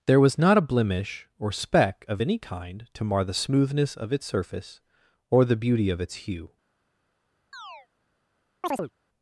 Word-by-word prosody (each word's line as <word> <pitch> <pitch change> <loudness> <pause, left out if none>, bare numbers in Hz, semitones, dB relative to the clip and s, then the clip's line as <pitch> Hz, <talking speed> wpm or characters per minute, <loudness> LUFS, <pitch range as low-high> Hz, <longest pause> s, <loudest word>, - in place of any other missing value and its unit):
There 130 +1 +7
was 140 -2 +6
not 185 +7 +6
a - - +7
blemish 105 - -2
or 105 0 -4
speck 95 - +1
of 110 +1 -2
any 215 - 0
kind 90 - -13
to 110 - -7
mar 100 -2 0
the 95 - -7
smoothness 140 +5 +1
of 110 +3 -8
its 140 -1 -2
surface - - -6 0.5
or 125 +1 +7
the 120 -1 +2
beauty 115 -3 +1
of 90 -1 -3
its 90 - -7
hue. 85 -6 -10
115 Hz, 150 wpm, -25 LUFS, 100-135 Hz, 0.5 s, There